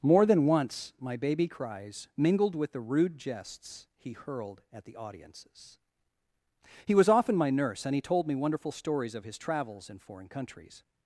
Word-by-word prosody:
More 170 +8 +7
than 195 -10 +5
once 150 -7 0
my 130 -2 -7
baby 150 +7 0
cries 105 - -11
mingled 190 +6 +3
with 150 -1 -3
the 135 - -8
rude 150 +8 0
jests 130 -3 -11
he 125 - -12
hurled 110 -7 -11
at 110 -2 -17
the 115 - -19
audiences. 100 -9 -17 1.1
He 210 - +2
was 195 0 +8
often 230 +1 +6
my 155 -6 +2
nurse 140 +1 -1
and 135 - -2
he 140 - 0
told 175 +3 0
me 150 - -1
wonderful 150 +2 -3
stories 140 -7 -4
of 115 -3 -10
his 110 -2 -12
travels 115 - -6
in 100 -2 -16
foreign 95 -2 -18
countries. 130 +3 -13
140 Hz, 180 wpm, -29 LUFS, 110-160 Hz, 1.1 s, was